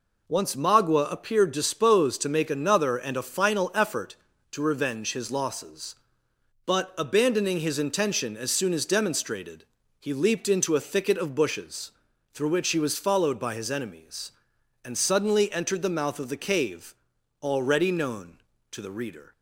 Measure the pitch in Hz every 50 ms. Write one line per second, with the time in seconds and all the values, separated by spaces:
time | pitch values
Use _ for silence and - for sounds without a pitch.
0 | _ _ _ _ _ _ 143 185 202 - - 131 143 175 208 220 202 160 160 147
1 | 147 - 175 - - - 220 214 202 160 123 147 147 - - - 220 226 220 196
2 | 156 127 110 - - 143 143 156 156 156 147 139 143 190 214 190 151 131 120 123
3 | - 139 127 131 123 - - - 190 208 214 202 180 180 - 208 214 - - 117
4 | 95 - - _ _ _ _ _ _ _ - 143 147 156 151 127 143 131 117 110
5 | 107 - - 131 117 - 123 139 135 123 113 - - 80 78 78 - - - _
6 | _ _ _ _ _ _ _ _ _ _ _ _ _ - 185 185 185 185 - -
7 | 160 123 180 208 240 254 226 214 202 190 185 170 156 165 139 143 147 139 - 196
8 | 208 208 180 - 143 113 107 107 127 127 - - 190 185 175 151 - - 185 214
9 | 214 185 143 - - - 113 95 90 85 82 80 - _ _ _ _ _ _ _
10 | - 143 143 131 156 220 226 - - 202 196 190 175 - 160 139 - - - 196
11 | 190 202 196 170 175 151 131 147 156 139 - 104 87 80 - - - - _ _
12 | _ _ _ _ _ _ _ - 143 151 165 180 165 - - 165 151 143 - -
13 | - 196 196 190 175 147 131 107 123 120 110 113 110 107 139 143 127 104 87 80
14 | 80 - - - - - _ _ _ _ _ _ _ _ _ _ - 127 120 -
15 | - - 185 202 202 214 208 208 208 202 - 170 170 - 196 180 165 190 175 156
16 | 147 147 139 - 139 123 139 139 - - 196 180 135 104 87 85 - - - _
17 | _ _ _ _ _ _ _ _ - 143 139 135 127 131 147 151 175 190 180 170
18 | 151 131 117 104 90 85 85 _ _ _ _ _ _ _ - - 101 95 98 110
19 | 120 107 82 76 71 - _ _